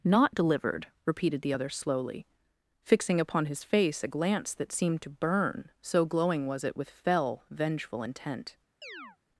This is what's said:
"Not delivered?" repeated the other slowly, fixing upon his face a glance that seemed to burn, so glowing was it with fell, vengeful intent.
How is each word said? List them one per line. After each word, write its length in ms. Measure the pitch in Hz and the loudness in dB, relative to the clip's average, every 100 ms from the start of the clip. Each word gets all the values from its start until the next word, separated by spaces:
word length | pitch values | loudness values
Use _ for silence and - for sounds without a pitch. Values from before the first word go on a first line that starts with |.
"Not 300 | - 208 277 | 6 6 6
delivered?" 540 | - 165 147 110 80 - _ | 4 2 2 0 -4 -8 _
repeated 360 | - 160 170 143 | -4 0 0 0
the 120 | 143 | -2
other 180 | 135 135 | -2 -4
slowly, 580 | - 151 131 123 - - _ _ _ _ _ | -4 -2 -2 -2 -8 -14 _ _ _ _ _
fixing 360 | - 214 - 175 | 2 4 4 2
upon 280 | 160 170 151 | 2 0 -2
his 160 | 143 | -6
face 400 | - 208 175 147 | 0 2 2 0
a 40 | - | -6
glance 480 | 147 175 208 - | -2 0 0 -4
that 180 | - - | -8 -6
seemed 280 | - 175 165 | -2 0 0
to 60 | 143 | -6
burn, 640 | 143 160 196 175 - - _ | -4 0 2 0 -4 -14 _
so 240 | - 175 | 0 2
glowing 420 | 165 165 175 156 135 | 2 2 2 0 -2
was 160 | 135 | -4
it 140 | 143 - | -4 -4
with 120 | 143 | -8
fell, 540 | - - 175 131 117 _ | -4 0 2 0 -4 _
vengeful 540 | 147 151 156 - 113 | -4 -2 -2 -6 -8
intent. 560 | 113 131 151 131 - - _ _ - - 1077 784 _ | -8 -8 -8 -8 -10 -18 _ _ -16 -14 -16 -20 _